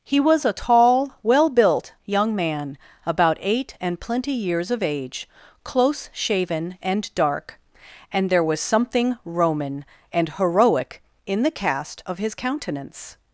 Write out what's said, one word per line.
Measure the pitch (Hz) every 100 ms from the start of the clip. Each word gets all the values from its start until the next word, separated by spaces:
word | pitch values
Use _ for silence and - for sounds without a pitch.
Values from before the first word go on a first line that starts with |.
He | _ 285
was | 294 320
a | 240
tall, | - - 240 240 254 277 -
well | 214 269 320
built | 240 208 139 - _ -
young | 196 214
man, | 214 165 151 143 135 - _ -
about | 165 165 156
eight | 196 233 262 -
and | 180 175
plenty | - 240 277
years | 262 190 170 180
of | 240
age, | 175 147 131 - - - - _
close | - 254 254 294 -
shaven | - - 196 180 160 165 180
and | 185 196 -
dark, | - 151 147 - - _ _ - - -
and | 190 190
there | 180
was | 160 156
something | - 220 240 247 247 240
Roman | 170 170 170 151 139 139 - _ _
and | 170 160
heroic | - 185 175 233 139 143 - _ _ -
in | 196
the | 285
cast | 320 196 135 151 - -
of | 180
his | 214
countenance. | - 254 294 - 143 139 - - - _